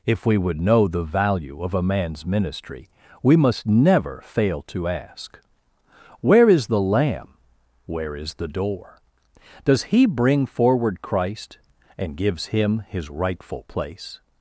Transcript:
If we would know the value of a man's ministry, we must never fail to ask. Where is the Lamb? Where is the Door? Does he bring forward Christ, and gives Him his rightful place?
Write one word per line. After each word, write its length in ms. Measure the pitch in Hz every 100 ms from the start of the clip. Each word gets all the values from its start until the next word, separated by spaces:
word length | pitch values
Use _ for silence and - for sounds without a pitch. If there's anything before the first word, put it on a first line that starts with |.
If 200 | - 110
we 120 | 117 107
would 220 | 90 78
know 280 | 90 113 101
the 160 | 87
value 580 | 80 95 101 98 69 73
of 120 | 90
a 100 | 92
man's 420 | 92 98 85 76
ministry, 640 | 80 104 87 - - 64 - _ _ -
we 140 | 123
must 320 | 165 135 - 110
never 560 | 107 160 185 71 67
fail 380 | - - 104 78 -
to 200 | 92 87
ask. 500 | 87 107 - - - _ _ _ _ _ _ - -
Where 280 | 120 214 233
is 200 | 170 113
the 140 | 107
Lamb? 500 | 95 110 147 73 - _ _ _ _ _ -
Where 300 | 82 78 73
is 200 | 76 -
the 120 | 82
Door? 520 | 82 101 95 - _ _ _ _ _ - -
Does 200 | - 135
he 220 | - 226 262
bring 400 | 120 123 143 131
forward 560 | - 120 131 113 90
Christ, 560 | - 101 90 110 - - _ _ _ -
and 180 | 90 73
gives 320 | 101 85 -
Him 360 | 110 104 110 101
his 220 | 95 73
rightful 560 | 73 90 90 - - -
place? 520 | - 73 - - - _ _